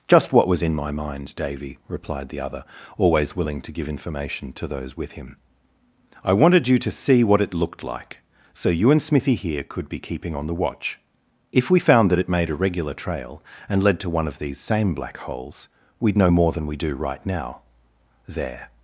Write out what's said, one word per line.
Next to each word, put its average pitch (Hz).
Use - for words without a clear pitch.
"Just -
what 127
was 85
in 80
my 73
mind, 73
Davy," 71
replied 71
the 71
other, 69
always 80
willing 76
to -
give 76
information 71
to -
those 67
with 76
him. 64
"I 98
wanted 143
you 127
to 107
see 123
what 101
it 95
looked 82
like, 60
so -
you 90
and 151
Smithy 139
here 76
could 76
be 73
keeping 80
on 73
the 82
watch. 80
If -
we 180
found 117
that 87
it 90
made 85
a 78
regular 85
trail, 73
and 98
led 98
to 92
one 82
of 71
these 71
same 107
black 65
holes, 67
we'd 104
know 95
more 85
than 78
we 76
do 76
right 69
now. 76
There 69